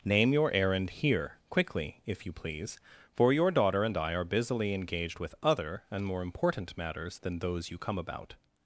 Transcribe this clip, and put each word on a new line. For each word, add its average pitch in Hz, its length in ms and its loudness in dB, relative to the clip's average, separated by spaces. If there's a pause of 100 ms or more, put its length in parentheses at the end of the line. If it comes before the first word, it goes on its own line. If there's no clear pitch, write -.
Name 107 300 6
your 147 180 4
errand 95 380 2
here, 98 480 0 (140)
quickly, 92 560 -2
if - 180 -6
you 95 80 -8
please, 80 460 -8 (340)
for 123 180 6
your 165 200 4
daughter 101 320 4
and 110 120 0
I 80 180 0
are 90 100 0
busily 107 500 0
engaged 85 460 -4
with 82 240 -6
other 92 480 0
and 98 140 -4
more 92 180 -2
important 90 520 -4
matters 82 440 -6
than 90 180 -4
those 87 320 -4
you 87 80 -10
come 101 220 -4
about. - 340 -10 (320)